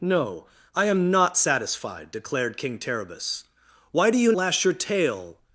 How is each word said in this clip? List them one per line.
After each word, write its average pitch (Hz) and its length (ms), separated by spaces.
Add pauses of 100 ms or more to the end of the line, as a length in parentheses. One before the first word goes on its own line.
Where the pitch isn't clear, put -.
"No, 139 460 (280)
I 196 100
am 185 260
not 185 260
satisfied!" 107 760
declared 120 460
King 123 220
Terribus. 101 680 (480)
"Why 185 180
do 247 80
you 233 160
lash 185 300
your 180 80
tail?" 117 640 (180)